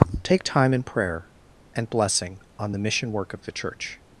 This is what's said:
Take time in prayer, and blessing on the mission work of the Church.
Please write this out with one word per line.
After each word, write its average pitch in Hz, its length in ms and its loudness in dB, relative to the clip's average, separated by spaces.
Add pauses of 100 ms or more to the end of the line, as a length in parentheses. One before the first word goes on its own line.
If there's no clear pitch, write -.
(240)
Take 185 200 2
time 131 300 4
in 127 100 0
prayer, 90 480 -2 (440)
and 117 160 -4
blessing 95 540 0 (180)
on 104 140 -4
the 98 80 -4
mission 110 320 -2
work 104 220 -4
of - 100 -14
the - 80 -10
Church. - 500 -10 (180)